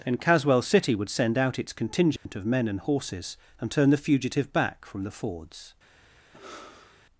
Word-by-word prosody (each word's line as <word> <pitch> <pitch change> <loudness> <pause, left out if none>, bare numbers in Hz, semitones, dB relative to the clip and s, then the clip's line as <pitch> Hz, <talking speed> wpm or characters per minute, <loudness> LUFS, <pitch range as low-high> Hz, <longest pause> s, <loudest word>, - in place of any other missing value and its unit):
Then 125 -1 -1
Caswell 145 -5 +4
City 160 - +3
would 105 -1 -5
send 115 +4 0
out 130 -1 +1
its - - -6
contingent 145 +5 -1
of 105 -2 -9
men 120 0 +1
and 100 -2 -5
horses, 140 -7 -4 0.2
and 115 - -5
turn 140 -2 +4
the 145 - +6
fugitive 140 -2 0
back - - -1
from 95 - -9
the 105 - -8
fords. 80 -4 -11
125 Hz, 165 wpm, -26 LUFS, 110-145 Hz, 0.2 s, the